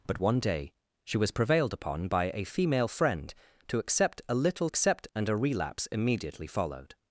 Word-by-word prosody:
But - - -3
one 105 +7 +3
day 75 - -2 0.3
she - - -2
was 105 -2 +2
prevailed 130 +2 +3
upon 85 -1 -5
by 90 0 +1
a 105 - -4
female 130 - +1
friend - - 0 0.3
to - - -1
accept - - +2
a 120 - 0
little 170 +5 +1
accept; 185 +3 +2
and 110 0 -2
a 105 - +3
relapse 135 +4 -1
immediately 115 0 -2
followed. 70 -2 -5
110 Hz, 175 wpm, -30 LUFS, 95-135 Hz, 0.3 s, one